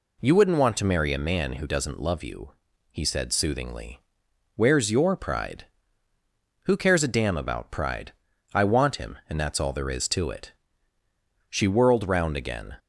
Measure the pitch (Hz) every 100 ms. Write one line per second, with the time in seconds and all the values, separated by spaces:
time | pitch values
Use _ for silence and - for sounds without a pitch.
0 | _ _ 120 185 190 165 127 104 98 87
1 | 76 69 76 90 67 64 69 71 73 -
2 | 76 85 58 - - _ _ _ _ -
3 | 76 76 64 - 80 67 62 58 55 60
4 | _ _ _ _ _ - 117 151 104 110
5 | 175 190 - 60 50 - - _ _ _
6 | _ _ _ _ _ _ - 196 190 175
7 | 147 113 110 82 64 58 - - 69 57
8 | - _ _ _ _ 101 101 117 143 -
9 | 57 - _ 78 76 - 71 67 67 64
10 | - - 78 50 - _ _ _ _ _
11 | _ _ _ _ _ - 101 104 127 120
12 | 95 92 82 69 62 57 50 53